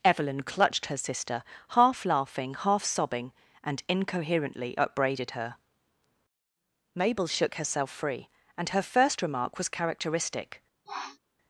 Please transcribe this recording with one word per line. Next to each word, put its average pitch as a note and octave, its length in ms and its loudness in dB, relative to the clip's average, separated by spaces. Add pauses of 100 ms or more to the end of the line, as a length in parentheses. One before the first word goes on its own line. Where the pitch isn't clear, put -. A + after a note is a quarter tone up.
Evelyn C#3+ 380 2
clutched - 460 2
her C#3+ 100 -4
sister, - 460 -4 (260)
half B3 360 6
laughing, C3+ 500 0
half G3+ 280 2
sobbing, B2+ 500 -2 (300)
and C#3+ 240 -4
incoherently E3 880 -2
upbraided C3+ 540 0
her. A#2 240 -6 (1400)
Mabel F#3+ 320 0
shook - 280 0
herself C#3+ 340 -2
free, B2+ 380 -6 (300)
and F3 120 -4
her G3 120 2
first C4 400 4
remark C#3 360 -2
was - 120 -4
characteristic. E3 920 -4 (880)